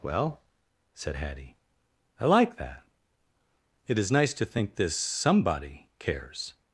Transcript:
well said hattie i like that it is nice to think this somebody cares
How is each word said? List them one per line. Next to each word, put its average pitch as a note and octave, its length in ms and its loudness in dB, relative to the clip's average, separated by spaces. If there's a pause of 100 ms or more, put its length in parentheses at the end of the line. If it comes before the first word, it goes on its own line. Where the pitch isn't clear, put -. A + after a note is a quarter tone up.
well G#2+ 400 -2 (520)
said - 240 -6
hattie C#2 400 -10 (640)
i A#2+ 60 -2
like A3+ 320 4
that C2 260 -12 (1040)
it A2+ 100 2
is G2+ 140 0
nice C#3+ 220 4
to A2 120 -2
think G#2 300 -4
this F2 200 0
somebody D#2+ 1000 0
cares - 560 -6 (200)